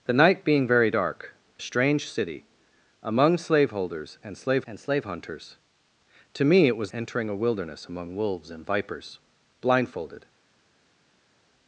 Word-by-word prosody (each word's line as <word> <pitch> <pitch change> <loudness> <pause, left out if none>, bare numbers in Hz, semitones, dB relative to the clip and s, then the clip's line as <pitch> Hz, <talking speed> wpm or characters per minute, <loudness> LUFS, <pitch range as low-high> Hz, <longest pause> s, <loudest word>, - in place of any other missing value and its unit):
The 125 - +1
night 175 +8 +6
being 150 -5 +3
very 120 -2 +5
dark, 110 +1 -3 0.2
a - - -23
strange 145 +4 +1
city, - - -6 0.6
among 140 +10 +3
slaveholders 125 - 0
and - - -13
slave 130 -1 -1
and 110 -5 -14
slave 140 0 -2
hunters, 90 -4 -11 0.8
to 140 - -1
me 165 +1 +7
it 120 - +2
was 105 -3 -6
entering 115 -1 -5
a 100 - -4
wilderness 100 - -3
among 90 0 -11
wolves 95 -6 -4
and 80 -1 -15
vipers, - - -5 0.4
blindfolded. 125 -1 -1
120 Hz, 140 wpm, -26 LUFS, 100-140 Hz, 0.8 s, me